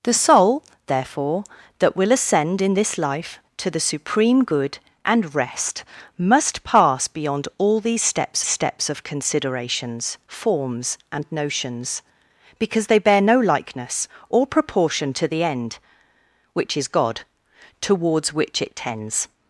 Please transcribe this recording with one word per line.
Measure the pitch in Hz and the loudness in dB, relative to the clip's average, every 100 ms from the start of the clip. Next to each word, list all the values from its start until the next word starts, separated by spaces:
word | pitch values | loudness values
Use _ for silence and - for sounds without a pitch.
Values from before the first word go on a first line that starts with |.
The | - | 0
soul, | 233 - 269 190 277 _ _ - | 0 6 8 6 2 _ _ -2
therefore, | 135 131 - 143 175 202 - - _ | -2 -2 -4 -2 -2 -6 -20 -20 _
that | 185 | 0
will | 180 196 | 2 2
ascend | - - 175 151 190 | 2 2 2 2 0
in | 196 | 0
this | 196 208 - | 2 0 -2
life | 147 143 - - _ - | -2 -4 -8 -16 _ -8
to | 185 | -4
the | 160 | -2
Supreme | - 151 - 220 226 262 | -4 -4 -4 2 4 4
Good | 254 147 139 - _ _ | 2 0 -2 -8 _ _
and | - 233 170 | 0 0 0
Rest | 143 120 - - - - - - - | -2 -4 -4 -6 -8 -16 -20 -20 -4
must | 180 262 - - | 4 4 2 -6
pass | - 226 160 131 - | 2 6 6 2 -4
beyond | 165 147 143 139 - | -4 -4 -2 -4 0
all | 202 220 | 2 2
these | 220 233 | 0 0
steps | - - - - - | 0 -2 -4 -4 -4
steps | - 147 - - | -2 -2 -2 -6
of | 143 | -6
considerations, | - 147 - 151 139 127 123 - 120 117 - - _ | -6 -6 -2 -2 -2 -4 -4 -6 -6 -6 -8 -10 _
forms, | - 226 165 135 120 123 - _ | -4 0 0 -2 -4 -6 -8 _
and | - 143 | -10 -6
notions, | 156 147 - 127 120 120 - _ _ _ _ _ _ | -4 -4 -4 -6 -8 -8 -10 _ _ _ _ _ _
because | 226 220 202 | -2 -2 2
they | 220 | 2
bear | 208 202 | 6 4
no | 202 254 | 6 4
likeness | 208 147 - 135 123 - - - _ | 4 0 -2 -12 -8 -8 -8 -12 _
or | 233 269 | 0 2
proportion | 311 302 202 165 - 143 | 0 0 0 0 0 -4
to | 127 160 | -2 -2
the | 160 | 0
end, | 170 131 117 - _ _ _ _ _ _ _ | -2 -4 -8 -10 _ _ _ _ _ _ _
which | 175 - 151 | -6 -4 -4
is | 135 | 0
God, | 175 120 113 - _ _ _ - _ | 0 0 -4 -14 _ _ _ -20 _
towards | - 190 165 160 - | 0 2 2 0 -2
which | 156 - - | -2 -4 -4
it | - - | -6 -6
tends. | 127 110 107 - - _ | -8 -8 -6 -6 -6 _